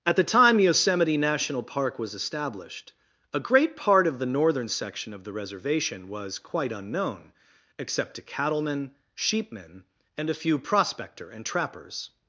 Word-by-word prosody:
At 170 +1 +2
the 185 - +5
time 235 0 +7
Yosemite 170 -3 +5
National 150 -3 0
Park 135 -3 -4
was 110 -2 -5
established 145 +8 -7 0.4
a - - 0
great 295 +5 +4
part 195 - +5
of 140 -6 -2
the 130 - -3
northern 135 -3 +1
section 110 - -5
of 100 -1 -14
the 105 - -10
reservation 105 - -3
was 100 -1 -8
quite 130 -4 -4
unknown 100 -2 -6 0.4
except - - -4
to - - -11
cattlemen, 145 -2 -3 0.2
sheepmen, 95 - -3 0.3
and 155 +1 -4
a - - +1
few 160 -1 0
prospector 200 +9 -1
and - - -14
trappers. - - -5
145 Hz, 150 wpm, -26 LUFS, 110-170 Hz, 0.4 s, time